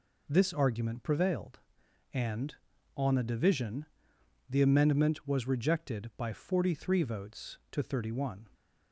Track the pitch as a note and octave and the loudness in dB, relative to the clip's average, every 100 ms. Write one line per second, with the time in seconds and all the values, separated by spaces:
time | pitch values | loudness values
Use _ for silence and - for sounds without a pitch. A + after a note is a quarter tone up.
0 | _ _ - D3+ G3 D3+ C#3 A2+ A2+ A#2 | _ _ 0 2 2 2 0 2 -4 -4
1 | - D3 F#3+ B2+ F#2+ - _ _ _ _ | -4 0 0 -2 -8 -18 _ _ _ _
2 | _ C3 A#2 G#2+ C#3+ - _ _ _ - | _ -4 -2 -4 -6 -8 _ _ _ -4
3 | C3+ C3 A#2 A#2 F3 E3+ A2+ A#2+ D3+ _ | 0 2 0 2 2 2 -2 -6 -10 _
4 | _ _ _ _ _ C#3 C#3 C#3 D3 C#3+ | _ _ _ _ _ 2 6 6 6 4
5 | D3+ D3+ C3+ C#3 A#2+ B2+ B2 E3 - G#2+ | 2 0 -2 -4 0 0 0 0 -2 -6
6 | A2+ - A#2 - - F3+ F3+ D#3+ - F#3 | -6 -6 -6 -6 -2 0 0 -2 0 0
7 | B2+ G#2+ G2+ - - - _ - - C3 | 0 -4 -8 -12 -14 -16 _ -6 -2 -4
8 | A2 A#2 C#3 G2 A2+ _ _ _ _ | -2 -4 -4 -6 -16 _ _ _ _